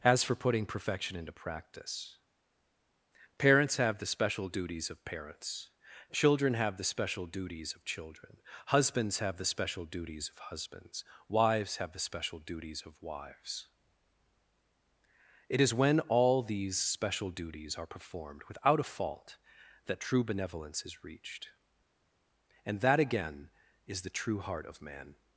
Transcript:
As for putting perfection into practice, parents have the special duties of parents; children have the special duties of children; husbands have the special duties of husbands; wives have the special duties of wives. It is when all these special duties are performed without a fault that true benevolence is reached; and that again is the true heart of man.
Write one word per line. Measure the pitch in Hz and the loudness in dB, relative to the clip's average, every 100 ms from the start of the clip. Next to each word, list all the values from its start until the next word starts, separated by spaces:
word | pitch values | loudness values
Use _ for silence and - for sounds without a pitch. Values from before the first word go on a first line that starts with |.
As | 123 127 | 8 6
for | - | 4
putting | 120 127 113 | 2 2 2
perfection | 104 101 - 98 - | 0 -4 -2 -2 -4
into | 92 80 | -6 -8
practice, | - - 82 - - - - - - _ _ _ _ _ _ _ _ _ _ - _ | -8 -6 -6 -10 -14 -10 -10 -10 -18 _ _ _ _ _ _ _ _ _ _ -20 _
parents | 139 139 147 - | 8 8 6 2
have | 120 104 | 2 0
the | - | -6
special | - 104 - 95 | 0 0 0 -2
duties | 95 87 82 - | -4 -4 -4 -6
of | 78 | -8
parents; | - 82 76 76 - - - _ - - - | -8 -8 -8 -10 -10 -10 -12 _ -20 -20 -8
children | - 147 147 139 | 4 4 6 4
have | 117 107 95 | 4 0 0
the | |
special | 98 - 98 - 90 | -4 0 -2 -2 -4
duties | 98 92 82 80 | -6 -6 -6 -8
of | - | -8
children; | - - 80 78 - - - - - | -8 -8 -10 -14 -20 -20 -18 -16 4
husbands | 143 135 127 107 - | 4 4 2 0 0
have | 101 90 | -2 -2
the | |
special | 92 - 92 - | -4 -2 -2 -4
duties | 82 90 80 78 73 | -6 -6 -6 -6 -10
of | - - | -10 -12
husbands; | 80 - 87 87 - - - - | -10 -10 -12 -12 -14 -14 -20 0
wives | 107 113 110 98 - | 4 6 4 0 -4
have | 87 | -6
the | 87 | -6
special | - 85 - 82 | -6 -4 -6 -6
duties | 78 82 80 78 | -8 -8 -8 -10
of | 80 73 | -12 -14
wives. | 82 73 71 - - - - _ _ _ _ _ _ _ _ _ _ _ _ _ _ _ - - _ | -10 -10 -10 -14 -10 -10 -12 _ _ _ _ _ _ _ _ _ _ _ _ _ _ _ -20 -20 _
It | 131 | 4
is | 131 | 4
when | 117 139 156 | 6 6 4
all | - 117 123 131 | 4 6 6 4
these | 113 104 95 92 | 0 -2 -2 -2
special | - - 104 - 98 | -2 0 -2 -2 -4
duties | 87 82 78 76 | -4 -8 -8 -10
are | 76 82 | -8 -8
performed | - - 90 73 71 - | -12 -10 -10 -10 -14 -14
without | - 135 151 | 2 4 4
a | 131 | 0
fault | - 85 73 - - _ - - - | -4 -4 -4 -14 -20 _ -20 -20 -16
that | - 95 | -6 -4
true | - 127 | 2 2
benevolence | 113 98 92 85 76 76 78 | 2 -2 -2 -6 -8 -8 -10
is | - | -14
reached; | 78 82 - - - _ _ _ _ _ _ _ _ _ _ _ | -14 -14 -14 -14 -16 _ _ _ _ _ _ _ _ _ _ _
and | - 104 | -6 2
that | 127 143 | 4 4
again | 139 113 80 73 73 _ _ _ | 4 2 -2 -8 -14 _ _ _
is | - 95 | -10 -8
the | 90 - | -6 -6
true | - 104 | -2 -2
heart | 98 82 - | -2 -6 -8
of | - | -14
man. | 73 69 67 76 _ | -14 -12 -14 -20 _